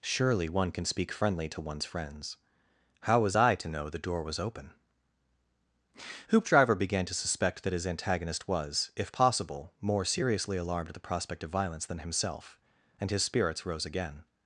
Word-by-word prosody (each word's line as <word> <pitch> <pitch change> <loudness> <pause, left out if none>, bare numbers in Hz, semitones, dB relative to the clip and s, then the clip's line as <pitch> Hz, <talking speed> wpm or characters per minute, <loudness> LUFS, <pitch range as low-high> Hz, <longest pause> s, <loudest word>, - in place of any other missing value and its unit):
"Surely 120 -11 +2
one 95 +1 0
can 85 - -6
speak 90 +1 -1
friendly 95 -7 0
to 80 - -8
one's 75 -1 -5
friends. 75 -4 -8 0.6
How 115 +2 +5
was 105 -1 +2
I 120 +1 +8
to 85 - -8
know 75 -1 -5
the 85 - -6
door 85 0 -4
was 80 0 -4
open" - - -6 1.6
Hoopdriver 145 - +7
began 95 -1 0
to - - -6
suspect - - 0
that 95 - -1
his 90 +1 -2
antagonist 85 -1 -2
was, 80 -6 0
if - - -4
possible, 115 - +2
more 100 -2 0
seriously 105 -5 +1
alarmed 85 -2 -4
at - - -13
the - - -14
prospect - - -5
of 80 - -7
violence 85 -2 -2
than 85 - -7
himself, 85 0 -3 0.4
and 100 - -2
his 100 -2 +2
spirits - - 0
rose 80 -4 -3
again. 75 -2 -6
90 Hz, 175 wpm, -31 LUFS, 80-100 Hz, 1.6 s, I